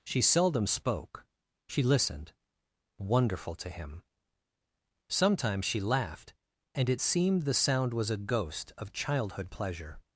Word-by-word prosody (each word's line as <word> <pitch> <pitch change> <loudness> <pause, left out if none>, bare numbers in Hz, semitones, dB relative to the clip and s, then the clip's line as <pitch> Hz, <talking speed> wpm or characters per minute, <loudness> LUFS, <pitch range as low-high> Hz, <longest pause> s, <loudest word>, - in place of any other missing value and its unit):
She 130 - -1
seldom 160 - +5
spoke. - - -2 0.4
She 145 - 0
listened. 105 - +1 0.7
Wonderful 100 -5 0
to 90 - -9
him 85 -1 -12 1.1
sometimes 120 - +2
she 100 +3 0
laughed 125 +5 -2 0.4
and 130 -2 +1
it 130 -1 0
seemed 180 +3 +2
the 140 -2 0
sound 130 -3 +3
was 115 -1 -1
a 110 - -1
ghost 100 -6 -4
of 100 - -10
childhood 100 -10 -3
pleasure. 85 -8 -8
110 Hz, 130 wpm, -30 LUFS, 95-135 Hz, 1.1 s, seldom